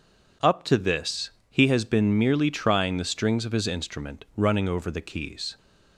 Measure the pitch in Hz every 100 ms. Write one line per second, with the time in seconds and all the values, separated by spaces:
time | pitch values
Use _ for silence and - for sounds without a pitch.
0 | _ _ _ _ 147 180 - 120 95 80
1 | - - - _ _ - 135 123 110 113
2 | 104 104 120 147 151 147 113 101 92 92
3 | 87 - 110 113 113 110 98 87 - -
4 | 71 71 - - 104 104 95 87 85 82
5 | - 82 69 - - - _ _ _